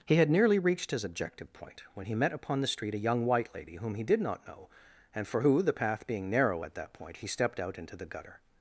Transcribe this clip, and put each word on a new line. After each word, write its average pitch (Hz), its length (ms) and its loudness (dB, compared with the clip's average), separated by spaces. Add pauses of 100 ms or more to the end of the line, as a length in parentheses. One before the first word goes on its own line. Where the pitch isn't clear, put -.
He 156 100 4
had 160 140 6
nearly 208 300 6
reached 180 320 0
his 117 120 -2
objective 85 500 -6
point - 300 -16 (100)
when 95 140 -10
he 110 80 -2
met 143 180 2
upon 139 280 -2
the 139 60 0
street 107 280 -4
a 104 40 -4
young 117 260 2
white 120 280 2
lady, - 220 -12
whom 107 200 -6
he 110 80 -6
did 196 180 2
not 117 260 -4
know, - 220 -16 (440)
and 104 140 -4
for 113 140 0
who, 143 220 6
the 170 120 0
path 107 340 -4
being 98 240 -4
narrow 104 340 2
at 78 120 -10
that 78 180 -8
point, 80 240 -14
he 110 100 -10
stepped - 320 -2
out 92 200 -6
into 87 180 -12
the 90 80 -10
gutter. - 360 -14 (200)